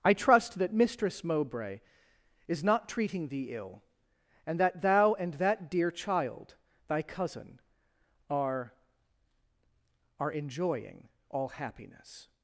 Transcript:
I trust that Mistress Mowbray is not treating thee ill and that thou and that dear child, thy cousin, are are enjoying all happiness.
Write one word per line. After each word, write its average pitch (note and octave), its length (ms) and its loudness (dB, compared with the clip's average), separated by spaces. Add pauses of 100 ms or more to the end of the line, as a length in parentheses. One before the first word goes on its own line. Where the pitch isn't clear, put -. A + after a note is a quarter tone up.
I G3+ 100 6
trust - 440 6
that F#3 160 0
Mistress A3 500 2
Mowbray B2 580 -2 (680)
is D#3 160 -4
not G#3+ 260 2
treating G3 380 -4
thee C3 240 -6
ill G2 320 -10 (640)
and E3 140 -4
that F3+ 220 2
thou G3+ 320 6
and F3+ 220 -4
that F#3 340 0
dear E3+ 220 0
child, E3+ 640 -4 (320)
thy D#3 140 -2
cousin, - 580 -8 (680)
are C3 440 -2 (1500)
are D3+ 120 -2
enjoying D3 760 -6 (200)
all C3+ 200 -4
happiness. A2 800 -14 (140)